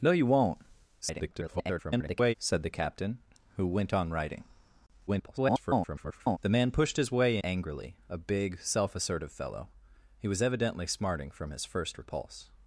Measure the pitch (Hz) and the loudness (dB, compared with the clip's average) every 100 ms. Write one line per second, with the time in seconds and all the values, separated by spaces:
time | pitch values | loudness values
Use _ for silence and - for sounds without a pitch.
0 | 147 180 123 135 110 - - - _ _ | 4 4 6 6 4 0 -12 -20 _ _
1 | - 80 82 - 82 - 90 85 - 120 | -8 -4 -4 -4 -6 -4 -2 -4 -2 -2
2 | - - 120 113 - 85 82 82 78 - | -2 2 2 2 0 0 0 -2 -4 -2
3 | 98 123 _ - _ - 92 95 95 98 | -4 -4 _ -20 _ -2 0 2 2 0
4 | 85 80 76 - - - - - - - | 0 -2 -2 -6 -14 -20 -20 -20 -20 -12
5 | - 98 - - 131 127 - 90 85 76 | -2 -2 -2 0 2 2 2 0 0 -6
6 | 76 - 127 95 98 120 123 143 151 - | -10 -4 -2 0 2 4 4 2 2 2
7 | 131 123 123 110 92 92 82 71 - - | 0 4 4 4 0 -2 -4 -8 -10 -16
8 | - 87 - 98 98 87 - 113 98 90 | -10 -10 -2 0 0 -4 -2 0 0 -2
9 | - 85 76 - 67 50 - - - - | -4 -4 -4 -8 -8 -8 -12 -18 -20 -20
10 | - - 104 98 123 123 113 - 87 - | -20 -6 -2 0 0 2 -2 -2 -6 -4
11 | 101 82 69 - 78 67 - 92 80 - | -2 -2 -6 -10 -10 -8 -6 -4 -6 -8
12 | - - - - - - | -8 -8 -8 -16 -20 -20